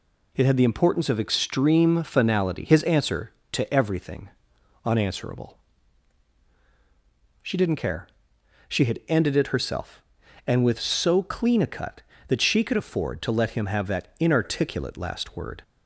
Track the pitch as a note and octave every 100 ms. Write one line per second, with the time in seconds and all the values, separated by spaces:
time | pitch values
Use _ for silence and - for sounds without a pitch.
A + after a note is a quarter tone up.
0 | _ _ _ - C3 B2+ B2 - F3 E3+
1 | D3+ A2 G#2+ - - - D3 D#3+ E3 E3+
2 | D#3 C#3 A2+ G#2+ F#2+ - - D#3 E3+ D#3
3 | - D#2+ A2+ _ _ - - C#3 G#2 F#2
4 | - - F#2+ _ _ _ _ _ A#2 A2+
5 | G2+ - F2+ - - - _ _ _ _
6 | _ _ _ _ _ _ _ _ _ _
7 | _ _ _ _ - F3+ F3+ D#3 G2 E2
8 | - _ _ _ _ _ _ - B2 A2
9 | - D#3+ D3 C#3 C3+ B2+ - - - -
10 | _ _ _ - - B2 B2 A2+ - -
11 | F3 F3+ F#3+ - A#3 A#3 D#3 - - -
12 | _ - - B2 - G#3+ A3 - - G2+
13 | D2+ B1 - A2+ A2+ A#2+ G2+ G#2 G2 F#2
14 | - _ E3 C3+ - - D#3+ - C2+ -
15 | E2+ - - - - - _ _